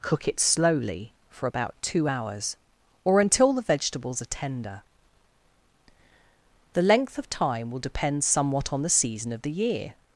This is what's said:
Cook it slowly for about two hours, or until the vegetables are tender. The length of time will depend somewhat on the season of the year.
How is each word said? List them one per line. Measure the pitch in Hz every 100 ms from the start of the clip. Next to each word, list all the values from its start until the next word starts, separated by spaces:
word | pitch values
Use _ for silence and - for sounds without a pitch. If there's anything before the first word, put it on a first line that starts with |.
Cook | - 156 -
it | -
slowly | - - 170 156 104 87 110 _ _
for | - 127
about | 123 117 _
two | - 180 151
hours, | 131 110 101 - - _ _ _ _
or | 185 196
until | 202 - 262
the | 254
vegetables | 226 147 - - 127 127
are | 120
tender. | - 139 131 107 98 _ _ _ _ _ _ _ _ _ _ - _ _ _ _ _ _ _ _
The | 175
length | 185 226 269 -
of | -
time | - 151 117 117
will | 131
depend | 131 - 147 143
somewhat | - 156 139 135 135
on | 139
the | 160
season | - 120 110 117
of | 117
the | 143
year. | 165 233 147 101 - _